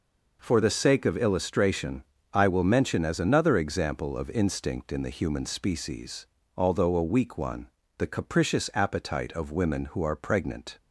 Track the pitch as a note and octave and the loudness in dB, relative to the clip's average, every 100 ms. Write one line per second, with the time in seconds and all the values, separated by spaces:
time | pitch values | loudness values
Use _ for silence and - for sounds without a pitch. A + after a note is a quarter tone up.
0 | _ _ _ _ - A#2 G#2 - C#3+ C3+ | _ _ _ _ 2 4 4 2 4 4
1 | G#2+ F2+ A2 F2+ - - G2+ F#2 - C2+ | 2 2 2 2 0 2 2 0 -6 -8
2 | - _ _ G2+ G2+ F2+ F2+ B2 B2+ F#2 | -14 _ _ 2 4 4 4 4 2 0
3 | E2 E2 F2+ D3 E3 G#2+ D2+ E2+ D#2 C#2+ | -2 0 2 4 4 2 0 -2 -2 -4
4 | D2+ B1+ C#2 A#2+ G2 - - B1+ - C#2+ | -6 -6 -4 0 0 0 -6 -6 -6 -6
5 | B1+ - E2+ C#2+ C2 - G#2 E2 - A#1+ | -6 -4 -2 -2 -4 -4 -4 -4 -6 -10
6 | B1 - - _ _ - F#2 F2+ F2 F2 | -12 -16 -18 _ _ 0 0 2 2 2
7 | E2 A#2+ A#2 - C2 A#1+ B1+ _ _ - | 2 0 0 -4 -6 -6 -12 _ _ -6
8 | F2+ - F2 F3 D#3 C3 - - G2 F2 | -4 -4 0 0 2 -2 -2 -2 0 -2
9 | - C#2+ B1 E2 D2 D#2 E2+ C#2 C#2 - | -4 -6 -4 -6 -4 0 0 0 -4 -4
10 | D#2 D2+ - G#2+ C#2 A#1 - - _ | -4 -4 -2 -2 -2 -8 -14 -20 _